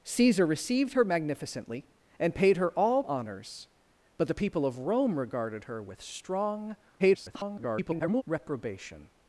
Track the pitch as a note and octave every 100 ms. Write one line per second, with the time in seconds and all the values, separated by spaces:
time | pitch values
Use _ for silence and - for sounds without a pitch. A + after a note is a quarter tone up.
0 | - - B3 F#3+ E3 D3+ - B3 C4+ C4
1 | G#3 E3+ D3+ C3+ D3+ B2 G#2 A#2+ - _
2 | _ _ E3 - G3 F3+ F3+ E3+ G#3+ C4
3 | C4+ C#3 G#2+ G2 - - - _ _ _
4 | _ - D#3 D#3 G3+ E3 C#3 B2 C3+ A#3
5 | C#4 D3+ A#2+ B2+ A2+ G#2+ G2+ A2+ G2+ F#2+
6 | - - - F#3+ G#3 G#3 G#3+ G#3+ _ _
7 | F#3+ G3 - - G3+ G#3 A#2+ A2 F#3 E3
8 | E3+ A#3+ D3+ D#3 - C3+ A2+ F#2+ - D#2
9 | D2 _